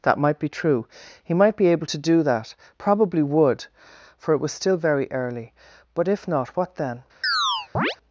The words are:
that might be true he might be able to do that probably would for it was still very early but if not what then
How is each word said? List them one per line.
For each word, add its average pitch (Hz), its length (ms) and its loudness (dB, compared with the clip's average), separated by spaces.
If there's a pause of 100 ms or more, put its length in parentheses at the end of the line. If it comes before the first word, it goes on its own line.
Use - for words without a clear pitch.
that 131 140 2
might 147 220 0
be 151 100 -4
true 139 380 -2 (360)
he - 100 -4
might 202 220 4
be 190 120 2
able 165 200 2
to - 120 -8
do 165 260 2
that 120 320 -2 (220)
probably 202 460 2
would 143 420 2 (520)
for - 160 -2
it 143 60 2
was 147 120 -4
still 190 260 0
very 151 340 -2
early 123 420 -6 (400)
but 170 140 -2
if 196 200 -2
not 143 280 -4
what 180 200 -4
then 127 280 -6 (1080)